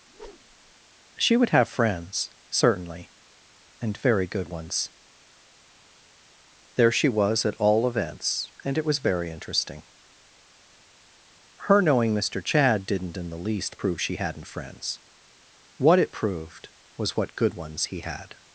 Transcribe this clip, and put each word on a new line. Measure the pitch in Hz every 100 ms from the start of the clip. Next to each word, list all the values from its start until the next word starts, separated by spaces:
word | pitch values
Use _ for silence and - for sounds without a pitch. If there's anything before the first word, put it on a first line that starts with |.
| _ - 440 370 _ _ _ _ _ _ _ -
She | - 233
would | 247
have | 139 117
friends, | - 113 87 87 - - - -
certainly, | - 127 98 87 85 90 - - - _ _ - -
and | 113 101
very | 135 107 92
good | 101 82
ones. | 85 82 - - - - - _ _ _ _ _ _ - _ _ _ _ _ _ _ _ -
There | 117
she | - 143
was | 107 101 113
at | 110 -
all | 104 110 123
events, | 117 82 - - - - -
and | 139 139
it | 156
was | 143
very | 110 90 85
interesting. | 80 - - - 76 - - - _ _ - _ _ _ - - _ - _ _ - _ - -
Her | 202
knowing | 175 131 113
Mister | 107 - 101
Chad | - 151 135 107 98
didn't | 95 90 90
in | 85
the | 82
least | 95 104 - -
prove | 98 82
she | - 87
hadn't | 90 78
friends; | 76 - 73 - - - - _ _ _ - _ _ -
what | 135 180
it | -
proved | - 107 87 82 - - - _ -
was | 107 -
what | 92 -
good | 110
ones | 104 80 80 -
he | 90
had. | 82 76 85 - -